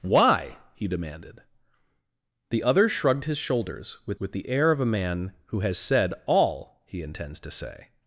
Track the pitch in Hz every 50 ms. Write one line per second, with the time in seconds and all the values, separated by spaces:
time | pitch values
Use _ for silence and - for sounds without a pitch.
0 | - 92 104 156 226 262 165 87 73 65 - - - _ _ _ 107 95 90 85
1 | 85 78 73 82 82 - - - _ _ _ _ _ _ _ _ _ _ _ _
2 | _ _ _ _ _ _ _ _ _ _ 117 113 87 123 139 185 220 220 - -
3 | - 139 131 139 139 156 151 147 - - 135 120 104 - 64 57 - - - -
4 | _ - 101 - 101 95 - 98 - - 127 139 151 160 160 139 131 117 110 101
5 | 92 90 87 90 90 95 - _ _ _ - 101 101 101 92 - - - 135 123
6 | 98 90 90 - _ - 160 196 165 101 76 69 - - _ _ _ _ - 87
7 | 78 73 - - 80 73 76 - - - - - - - - - - _ _ _
8 | _